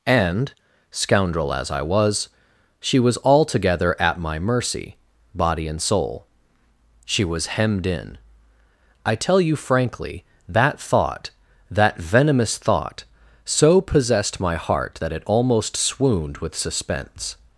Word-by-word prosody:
And, 120 0 +2 0.4
scoundrel 85 -4 0
as - - -5
I 70 - -3
was, 105 +6 +1 0.5
she 135 - +2
was 120 -1 +3
altogether 100 - +3
at 85 0 +1
my 80 -2 -5
mercy, 120 +6 -3 0.4
body 85 -2 -1
and 80 +1 -7
soul. 75 - -1 0.8
She - - +1
was 85 -1 -3
hemmed 110 -4 -1
in. 90 -4 -5 0.9
I 105 - +1
tell 185 - +2
you 160 -4 +2
frankly, 130 -4 -2 0.2
that - - +2
thought, - - -1 0.4
that 105 +1 +2
venomous 120 - +3
thought, - - -2 0.4
so 165 +5 +6
possessed 120 - +1
my 90 -3 -1
heart 75 -2 -3
that 80 0 -4
it 80 - -7
almost 110 0 +1
swooned 80 - 0
with - - -8
suspense. - - -5
105 Hz, 125 wpm, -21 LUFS, 85-125 Hz, 0.9 s, so